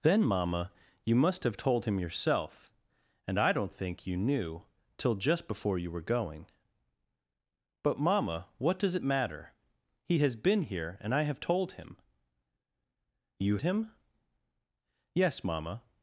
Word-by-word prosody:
"Then, 190 +8 +6
mamma, 90 -3 0 0.3
you 115 - +4
must 175 +9 +4
have 115 -5 0
told 125 -3 +1
him 100 -4 +1
yourself, 85 -2 -1 0.5
and - - 0
I - - +6
don't - - -2
think 90 -1 -7
you 90 -1 -2
knew 95 -7 -1 0.3
till 120 - +2
just 160 - +1
before 105 -2 -1
you 85 -1 -4
were 85 0 -5
going. 85 -6 -2 1.4
But, - - +2
mamma, 85 +2 +1
what 175 +9 +1
does 190 -2 +2
it 180 - -1
matter? 135 -3 -1 0.5
He 170 -2 +2
has 145 -4 +3
been 190 - +3
here, 90 - -5
and 110 +4 -2
I 150 +3 +4
have 150 -3 -2
told 180 +1 0
him" - - -15 1.4
"You 100 +1 +2
him?" 215 +7 0 1.2
"Yes, 185 -6 +3
mamma." 85 +8 -4
115 Hz, 145 wpm, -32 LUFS, -, 1.4 s, Then